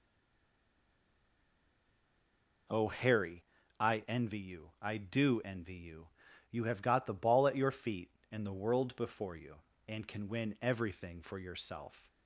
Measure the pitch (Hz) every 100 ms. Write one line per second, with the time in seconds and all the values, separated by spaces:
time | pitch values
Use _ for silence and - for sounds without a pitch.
0 | _ _ _ _ _ _ _ _ _ _
1 | _ _ _ _ _ _ _ _ _ _
2 | _ _ _ _ _ _ _ 110 110 -
3 | 123 117 87 87 _ _ _ _ 110 110
4 | 110 120 117 104 92 90 76 _ 104 110
5 | 95 131 143 117 98 95 85 90 85 80
6 | 82 _ - - _ 117 113 107 120 127
7 | - 101 113 123 139 131 135 - 120 95
8 | 87 _ _ 110 101 95 104 127 127 -
9 | 117 - 101 80 76 78 _ _ - 110
10 | 101 107 101 117 110 104 120 117 113 -
11 | 90 85 - 98 92 85 - 82 71 -
12 | - _